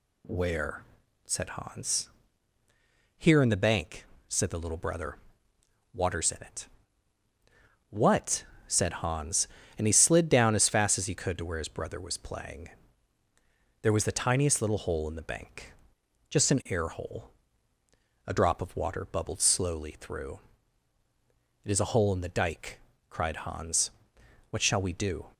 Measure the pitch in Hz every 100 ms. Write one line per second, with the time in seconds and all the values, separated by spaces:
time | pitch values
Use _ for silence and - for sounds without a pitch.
0 | _ _ - 90 87 80 73 - - _
1 | _ _ - - - - - 107 - -
2 | - _ _ _ _ _ _ _ _ _
3 | _ _ 170 156 123 101 107 110 - -
4 | - - _ - 95 85 82 82 90 85
5 | 78 - - _ _ _ _ _ _ 98
6 | 90 85 - - - - - - _ _
7 | _ _ _ _ _ _ _ _ _ 104
8 | 151 214 - - - - - - 87 -
9 | 85 80 78 98 - - - - 107 101
10 | - 165 165 135 113 107 - 110 104 -
11 | 98 90 - 87 85 82 78 - 82 82
12 | 92 - - - - - - - _ _
13 | _ _ _ _ _ _ _ _ 110 107
14 | - - - 131 143 - 107 104 - 80
15 | 78 78 - 55 - - - - _ _
16 | _ _ _ 156 - 135 - 90 82 -
17 | - - - _ _ _ _ _ _ _
18 | _ _ - 98 90 78 87 - 82 90
19 | - 92 82 - - - 87 82 76 -
20 | - - 69 - _ _ _ _ _ _
21 | _ _ _ _ _ _ 104 98 101 120
22 | 104 92 87 113 90 78 - - - _
23 | _ - 80 78 - 80 82 82 - _
24 | _ _ - - _ 110 - 107 92 78
25 | 101 78 -